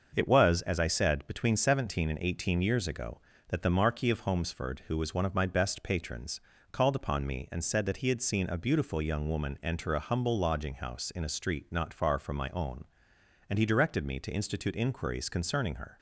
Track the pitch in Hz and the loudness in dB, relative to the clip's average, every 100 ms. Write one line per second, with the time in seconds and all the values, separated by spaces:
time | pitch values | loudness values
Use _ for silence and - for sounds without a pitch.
0 | _ 127 - 135 92 87 - 87 82 - | _ -2 4 6 8 4 0 0 2 4
1 | 90 73 - - 117 110 - 139 120 - | 4 2 -2 -2 2 2 4 2 0 0
2 | 78 76 90 87 - 87 95 123 87 67 | 0 0 -2 -2 0 2 4 2 0 -4
3 | 58 62 _ - - 90 92 90 107 - | -8 -10 _ -20 -6 -2 2 4 4 2
4 | 120 110 - 90 82 - 65 67 - 80 | 0 0 0 0 -2 -4 -6 -6 -4 -2
5 | 80 90 92 92 92 90 95 - - 92 | 0 0 0 0 2 2 2 -2 -2 -2
6 | - 57 60 - _ _ _ - 131 135 | -2 -10 -10 -12 _ _ _ 2 2 2
7 | - 71 67 65 - 85 - 107 98 92 | 0 0 0 -4 -6 -6 0 0 0 0
8 | 127 123 - 101 92 87 110 156 - 80 | 0 0 0 0 0 -2 0 0 0 -2
9 | 78 76 76 78 71 69 80 82 - 76 | 0 0 0 0 -2 -4 -4 -4 0 -2
10 | - 120 120 113 85 78 76 67 65 60 | 0 0 0 2 2 0 -2 -6 -8 -8
11 | - 90 76 - - 73 - 87 80 - | -8 -4 -4 -4 -2 -4 -2 -4 -4 0
12 | 80 71 - 71 69 90 73 60 - _ | 0 0 -2 -4 -4 -4 -4 -6 -14 _
13 | _ _ _ _ - 98 107 110 160 98 | _ _ _ _ -4 0 4 4 2 0
14 | 69 67 - 90 - 101 101 95 123 123 | -2 -4 -4 -4 -4 -4 -4 0 -2 -2
15 | 67 62 - - 85 143 107 64 57 - | -4 -4 -2 -4 -2 -2 -2 -4 -10 -14